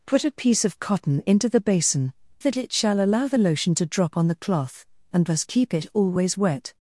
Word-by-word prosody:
Put 275 +3 +1
a 305 - +1
piece 235 -6 +2
of 185 -7 -3
cotton 160 -8 -2
into 205 +5 +4
the 235 0 +2
basin, 150 -9 +1 0.3
that 270 -1 -1
it 255 -4 -5
shall 205 -3 +2
allow 215 +7 +2
the 270 -2 0
lotion 175 - +2
to 180 - +1
drop 170 0 -2
on 165 0 +2
the 170 - -3
cloth, 150 -10 -4 0.3
and 175 -2 +3
thus 160 -3 0
keep 250 -4 -1
it 160 -2 -2
always 185 -3 +1
wet. 185 -10 -2
190 Hz, 220 wpm, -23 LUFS, 165-220 Hz, 0.3 s, into